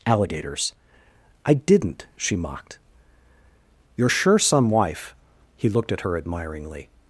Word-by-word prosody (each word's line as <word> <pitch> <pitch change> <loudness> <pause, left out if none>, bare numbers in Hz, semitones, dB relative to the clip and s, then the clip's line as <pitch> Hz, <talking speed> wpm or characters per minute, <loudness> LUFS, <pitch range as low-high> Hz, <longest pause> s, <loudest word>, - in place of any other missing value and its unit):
"Alligators, 100 -9 -1 0.7
I 150 - +6
didn't!" 180 +9 +2
she - - -1
mocked. - - -9 1.2
"You're 125 +2 +2
sure 190 - +5
some 145 - +4
wife;" 110 -2 -1 0.4
he - - 0
looked 115 0 -1
at 95 - -5
her 90 -3 -3
admiringly. 80 -3 -10
110 Hz, 120 wpm, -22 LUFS, 85-135 Hz, 1.2 s, I